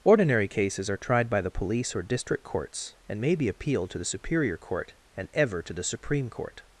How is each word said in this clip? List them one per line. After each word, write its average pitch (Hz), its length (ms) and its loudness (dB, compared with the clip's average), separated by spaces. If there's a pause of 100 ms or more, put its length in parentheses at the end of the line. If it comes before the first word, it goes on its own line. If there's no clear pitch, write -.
Ordinary 143 440 6
cases 98 420 0
are 98 80 -2
tried 120 320 2
by 104 120 2
the 90 100 -2
Police 113 440 -2
or 101 60 -2
District - 420 -4
Courts - 520 -6 (120)
and 104 140 -6
may 151 140 2
be 151 120 0
appealed 95 440 -2
to - 80 -6
the 87 60 -6
Superior 127 520 -2
Court - 380 -6 (200)
and 95 160 -8
ever 107 300 0
to - 120 -12
the 87 100 -6
Supreme 139 480 -2
Court. - 320 -12 (160)